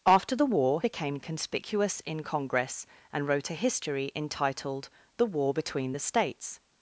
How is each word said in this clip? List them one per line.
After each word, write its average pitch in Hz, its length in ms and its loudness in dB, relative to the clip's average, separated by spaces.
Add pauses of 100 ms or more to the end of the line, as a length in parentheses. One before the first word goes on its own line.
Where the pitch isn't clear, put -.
After 190 300 8
the 285 120 4
war 151 340 4
became 143 380 -2
conspicuous - 840 -4
in 160 200 -6
Congress 131 640 -2 (260)
and 147 160 -2
wrote 143 220 0
a 170 40 -6
history 151 600 -2
entitled 139 760 -4 (280)
"The 240 80 4
War 143 280 0
between 131 400 -2
the 139 80 -6
States." - 600 -2 (220)